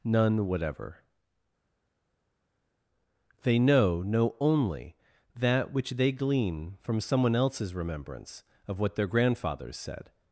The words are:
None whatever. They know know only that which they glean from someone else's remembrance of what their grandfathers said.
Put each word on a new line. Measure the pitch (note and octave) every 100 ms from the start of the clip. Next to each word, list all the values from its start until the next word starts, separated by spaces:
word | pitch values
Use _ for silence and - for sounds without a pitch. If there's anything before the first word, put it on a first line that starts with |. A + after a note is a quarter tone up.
None | A#2 A2+ A2 A2 G2
whatever. | F2+ D#2+ C#2 G#1+ - _ _ _ _ _ _ _ _ _ _ _ _ _ _ _ _ _ _ _ _ _ _ _ _
They | B2+ A#2
know | B2+ C#3 G2 E2+
know | F#2+ A2+ A#2 -
only | D3 D#3 A2 C#2 C#2 _ _ _ _
that | A#2+ B2 C3 -
which | C3+ -
they | B2 C3
glean | C3 C#3 C#3 G2+ D#2+ E2 G2
from | - A2
someone | - C3 B2
else's | A#2 C3+ - G2+
remembrance | F2+ E2+ D#2 C2+ B1 G1+ - _ _ -
of | F#2+
what | G#2
their | - G2
grandfathers | A2+ B2 A#2+ D#2+ C#2 B1 -
said. | - - - _ _